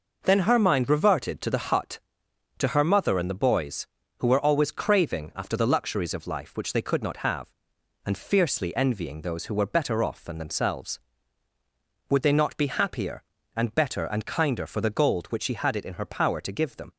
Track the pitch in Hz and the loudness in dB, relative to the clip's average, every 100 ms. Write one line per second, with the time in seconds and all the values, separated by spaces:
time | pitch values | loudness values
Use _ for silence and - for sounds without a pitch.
0 | _ _ - 202 180 240 202 139 123 151 | _ _ 2 4 4 4 4 4 4 4
1 | 208 165 - 76 117 120 - 113 - - | 4 2 0 -4 -2 -2 0 0 0 -16
2 | _ _ _ _ _ _ 127 147 151 202 | _ _ _ _ _ _ 0 2 4 2
3 | 120 92 90 95 131 101 73 - - _ | 2 0 0 0 2 2 0 -8 -12 _
4 | _ _ 120 131 147 147 147 - - 202 | _ _ 2 4 4 2 0 -2 2 4
5 | 160 82 76 - 98 107 117 147 - 107 | 2 -2 -6 -10 -6 0 2 2 0 -2
6 | 85 82 90 73 76 - - 117 - 151 | -2 -4 -4 -6 -6 -8 -2 -2 0 -2
7 | 107 - 131 78 - _ _ _ _ _ | -2 -4 -4 -4 -8 _ _ _ _ _
8 | - 98 - 202 170 - 87 82 135 104 | -4 -4 2 2 2 0 -2 0 0 0
9 | 76 76 87 85 - 104 101 165 - 113 | -6 -4 -4 -6 -2 -2 0 0 0 0
10 | 92 - - 80 78 - 113 78 - - | 0 -2 -10 -8 -6 -2 -2 -2 -8 -14
11 | _ _ _ _ _ _ _ _ _ _ | _ _ _ _ _ _ _ _ _ _
12 | _ 139 147 147 147 - 143 - 101 - | _ 2 4 2 2 -2 -2 -2 -4 -2
13 | 90 55 _ _ _ - 117 - 143 - | -6 -8 _ _ _ -4 0 0 0 -2
14 | 82 107 - - 156 104 80 107 107 101 | -2 -4 -4 0 0 0 -2 -2 -2 2
15 | 147 92 - 110 - 113 143 110 95 90 | 2 0 -2 -6 -4 -2 -2 -2 -6 -8
16 | 104 - 151 82 - 101 156 - 76 | -8 -2 -2 -2 -6 -4 -4 -4 -14